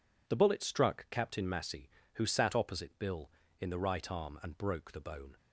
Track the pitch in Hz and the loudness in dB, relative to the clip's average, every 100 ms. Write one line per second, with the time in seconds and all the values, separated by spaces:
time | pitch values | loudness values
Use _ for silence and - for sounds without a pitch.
0 | _ _ _ 120 196 - - - 123 - | _ _ _ 6 6 6 -2 4 4 4
1 | - - - - 92 90 - 73 69 - | -4 -2 -2 -2 -2 -2 -4 -10 -12 -20
2 | _ - 110 - 110 117 - 90 82 _ | _ -2 0 4 4 2 0 -4 -8 _
3 | 101 85 73 _ _ _ 92 87 95 92 | -4 -4 -8 _ _ _ -4 0 0 0
4 | - 90 76 73 113 - 101 82 - 76 | -4 -6 -6 -8 -10 -4 -2 -2 -6 -12
5 | 76 76 67 - _ | -10 -10 -12 -18 _